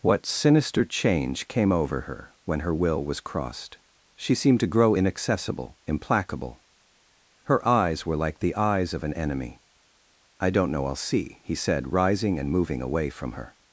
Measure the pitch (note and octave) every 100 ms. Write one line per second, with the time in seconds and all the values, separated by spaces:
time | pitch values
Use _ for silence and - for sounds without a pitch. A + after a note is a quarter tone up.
0 | - G2+ - - D3+ D3+ B2+ - - -
1 | A#2+ E2+ C2 C2 - B2 G2+ F2 C#2+ C2+
2 | - A#1 - _ - D#2 E2 D#2+ E2+ D#2+
3 | C#2+ C#2+ - F2 B1+ - - - _ _
4 | _ - - B2+ C#3+ A#2+ F#2+ A2 A2+ F#2+
5 | F#2+ - - G2+ - - B1 - - D#2
6 | - A2+ F#2+ C2+ C2 - _ _ _ _
7 | _ _ _ _ - C#3 - A#2+ F2 D#2+
8 | E2 D#2 D#2 - F2+ G2 G#2+ G2+ F2+ D#2+
9 | D2+ D2 D#2 C2+ B1 - _ _ _ _
10 | _ _ _ _ F#2 F#2+ F2 D2 C2+ C#2
11 | - A2 D#2 - - E2 - D2+ C2 F2+
12 | F#2 G2+ G#2 E2 C#2+ F2 D#2+ C2 B1+ D#2
13 | D2 - C2 A1+ A1+ _ _